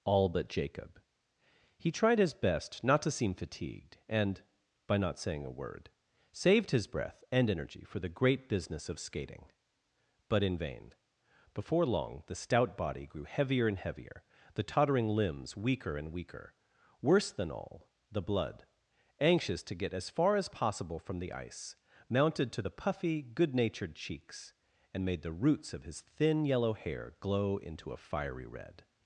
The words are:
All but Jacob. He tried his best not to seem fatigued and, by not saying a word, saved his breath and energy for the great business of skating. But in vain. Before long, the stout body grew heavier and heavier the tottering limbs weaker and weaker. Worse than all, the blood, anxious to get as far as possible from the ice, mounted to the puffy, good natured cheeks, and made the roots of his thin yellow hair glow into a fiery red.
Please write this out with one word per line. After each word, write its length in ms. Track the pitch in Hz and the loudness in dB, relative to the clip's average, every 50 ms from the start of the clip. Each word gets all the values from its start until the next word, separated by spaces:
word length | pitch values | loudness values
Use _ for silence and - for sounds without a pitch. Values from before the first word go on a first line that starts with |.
| _ | _
All 260 | 101 101 98 98 90 | 6 6 6 6 6
but 200 | 85 90 - - | 4 0 -2 0
Jacob. 520 | - - 73 71 - - - - - - _ _ _ _ _ _ _ _ _ _ _ _ _ _ _ | -2 -2 -2 -2 -6 -10 -14 -14 -20 -20 _ _ _ _ _ _ _ _ _ _ _ _ _ _ _
He 140 | _ - 170 | _ -2 -2
tried 280 | - - 220 220 240 214 | 0 4 4 4 6 6
his 140 | 196 160 - | 4 4 2
best 500 | - - 98 82 73 - - - - - | 2 2 2 2 2 -2 -6 -10 -2 4
not 180 | 123 143 151 - | 4 4 4 4
to 80 | 160 | -2
seem 220 | - - 123 98 90 | 0 0 0 0 0
fatigued 640 | - 87 73 - - 87 67 55 50 - - - _ _ | -2 -6 -10 -8 -8 -8 -8 -8 -10 -16 -20 -20 _ _
and, 360 | - 110 110 104 98 95 - - _ _ _ _ _ _ _ _ | -2 0 2 2 2 0 -4 -8 _ _ _ _ _ _ _ _
by 100 | - 104 | 0 2
not 220 | 101 98 85 76 - | 2 2 0 -2 -4
saying 260 | - 104 80 73 69 | -4 -4 -4 -4 -6
a 60 | 65 | -8
word, 380 | 64 65 69 - - - - - _ _ _ _ _ _ _ _ | -8 -8 -10 -10 -10 -14 -18 -20 _ _ _ _ _ _ _ _
saved 400 | _ - - 180 202 233 202 - | _ 2 4 6 6 6 4 2
his 160 | - 120 98 | 0 0 0
breath 360 | - - 76 - - - _ - _ | 0 -4 -4 -4 -4 -8 _ -8 _
and 180 | 127 127 127 107 | 2 4 4 4
energy 340 | 95 78 71 - - - - | 2 0 -4 -8 -10 -16 -16
for 160 | - - 95 | -8 -6 -6
the 100 | 85 90 | -6 -6
great 400 | 85 - 131 127 135 131 - - | -2 4 4 4 4 2 0 0
business 400 | 110 95 85 - 80 76 - - | 0 0 0 -2 -8 -8 -6 -8
of 100 | 82 - | -8 -8
skating. 480 | - - - 78 69 67 - - - - _ _ _ _ _ _ _ _ _ _ _ _ _ _ _ | -10 -8 -6 -6 -6 -6 -10 -16 -18 -20 _ _ _ _ _ _ _ _ _ _ _ _ _ _ _
But 160 | _ 113 104 101 | _ 2 2 4
in 140 | 95 90 | 2 2
vain. 380 | 80 78 71 62 55 52 57 - _ _ _ _ _ _ _ _ _ _ _ | 0 -2 -6 -6 -10 -14 -18 -20 _ _ _ _ _ _ _ _ _ _ _
Before 340 | _ 107 - - 160 170 170 | _ -10 -4 0 2 2 4
long, 360 | 131 101 82 65 57 60 76 - | 4 2 0 0 -2 -8 -12 -10
the 80 | - 95 | -10 -10
stout 420 | - - _ 123 120 127 98 82 | -10 0 _ 4 4 4 4 0
body 300 | - 87 76 65 65 71 | -4 -4 -4 -4 -6 -10
grew 180 | 71 - 76 73 | -10 -10 -12 -12
heavier 420 | - - - 143 131 135 127 117 | -6 -2 -2 0 2 2 2 4
and 100 | 110 101 | 2 0
heavier 480 | 92 - 85 - 65 60 - - - _ _ _ - - - _ | 0 -4 -6 -6 -6 -12 -14 -16 -18 _ _ _ -20 -20 -8 _
the 80 | - | -6
tottering 460 | 104 - - 147 147 143 139 127 113 107 | -4 0 4 4 4 6 4 2 2 2
limbs 460 | 104 107 107 90 73 67 65 65 - | 2 2 2 2 0 -4 -8 -10 -10
weaker 400 | 98 101 127 135 - - 87 76 | -2 0 0 0 0 -2 -4 -4
and 160 | 73 76 80 | -4 -6 -6
weaker. 440 | 80 90 85 - - - - - _ _ _ _ _ _ _ _ _ _ | -6 -8 -8 -8 -12 -16 -16 -18 _ _ _ _ _ _ _ _ _ _
Worse 300 | - 127 180 202 - - | 4 4 4 4 4 0
than 200 | - - 95 80 | -4 -4 -4 -4
all, 400 | 65 50 50 - - - - _ _ _ _ _ | -4 -8 -10 -12 -16 -20 -20 _ _ _ _ _
the 120 | 104 104 | -4 -4
blood, 420 | 85 - 101 95 80 67 - - - _ _ _ _ _ _ _ _ _ _ _ | 0 2 0 0 0 -2 -6 -12 -20 _ _ _ _ _ _ _ _ _ _ _
anxious 420 | 143 160 180 165 - - 90 82 | 4 4 4 4 2 -2 -4 -4
to 120 | - - 104 | -4 -8 -6
get 180 | 85 98 80 | -4 -4 -4
as 160 | 82 92 - - | -4 -6 -8 -4
far 260 | _ - 165 196 208 | _ 2 2 2 2
as 140 | 202 175 - | 2 -2 -4
possible 500 | - - 127 110 101 - 101 80 82 80 | -4 -2 -2 -2 0 -2 -6 -6 -6 -8
from 220 | - - 95 87 | -6 -6 -6 -6
the 100 | 92 87 | -6 -6
ice, 460 | - 65 64 60 - - - - - _ _ _ _ - - _ | -8 -10 -10 -12 -14 -14 -14 -16 -16 _ _ _ _ -20 -8 _
mounted 420 | 113 127 147 160 160 - 143 113 | 2 4 4 4 2 0 -2 -2
to 120 | - - | -2 -6
the 100 | 92 90 | -6 -6
puffy, 500 | - - - 202 185 - - 170 160 151 | -8 -2 -4 -4 -2 0 -2 -2 -2 -2
good 340 | 139 120 113 - 170 151 127 | -6 -8 0 0 0 2 4
natured 400 | 127 117 107 - - 107 82 78 | 2 2 2 0 -4 -8 -8 -8
cheeks, 580 | - - - 80 71 _ - - - - - _ _ _ _ _ _ _ _ - | -12 -8 -8 -8 -10 _ -16 -18 -18 -18 -18 _ _ _ _ _ _ _ _ -4
and 100 | 95 92 | -2 0
made 180 | 92 90 80 | 0 0 0
the 100 | 73 85 | -2 -6
roots 400 | 82 85 113 151 147 - - - | -4 2 2 2 2 2 -2 -12
of 100 | - 76 | -12 -10
his 180 | 69 - 80 - | -10 -12 -14 -14
thin 440 | _ _ _ - 151 156 156 156 151 | _ _ _ 2 2 2 4 2 2
yellow 280 | 139 131 123 117 113 | 2 2 2 2 2
hair 440 | 107 - - 87 71 60 57 58 - _ | 0 -2 -4 -6 -6 -6 -8 -12 -14 _
glow 360 | - 98 98 101 101 98 98 | -2 0 2 2 2 0 0
into 340 | - - 82 80 78 - 69 | -2 -4 -8 -12 -10 -8 -10
a 60 | 60 | -10
fiery 500 | - - - - 78 71 69 64 64 62 | -10 -8 -6 -4 -4 -2 -4 -6 -8 -10
red. 400 | 58 58 - 50 50 50 - - _ _ _ _ | -10 -12 -12 -14 -14 -18 -20 -20 _ _ _ _